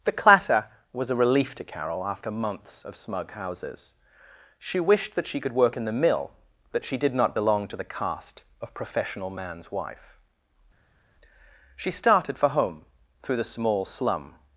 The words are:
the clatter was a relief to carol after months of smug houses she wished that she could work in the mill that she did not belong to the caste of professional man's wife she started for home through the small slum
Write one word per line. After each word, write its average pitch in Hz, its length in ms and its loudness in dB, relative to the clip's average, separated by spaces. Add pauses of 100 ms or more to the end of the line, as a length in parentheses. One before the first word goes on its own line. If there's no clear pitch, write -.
the - 80 2
clatter 180 540 6 (280)
was 123 180 -2
a 127 40 2
relief 127 400 4
to - 80 -10
carol 85 440 -4
after 101 240 -6
months 107 520 -6
of 101 120 -12
smug 92 380 -6
houses - 600 -10 (640)
she - 220 -4
wished 190 340 2
that - 140 -2
she 143 120 -4
could 131 140 -4
work 120 240 4
in 117 80 -4
the 110 60 -2
mill 117 400 2 (400)
that - 120 -2
she 135 140 -6
did 131 160 2
not 117 220 2
belong 104 340 2
to - 80 -10
the 95 80 -8
caste - 600 -6 (180)
of - 120 -14
professional 101 560 -6
man's 92 440 -10
wife 85 420 -8 (1600)
she - 160 -4
started 190 460 4
for 143 120 4
home 107 360 0 (360)
through 131 160 -2
the 113 80 0
small 110 400 0
slum 85 500 -2 (220)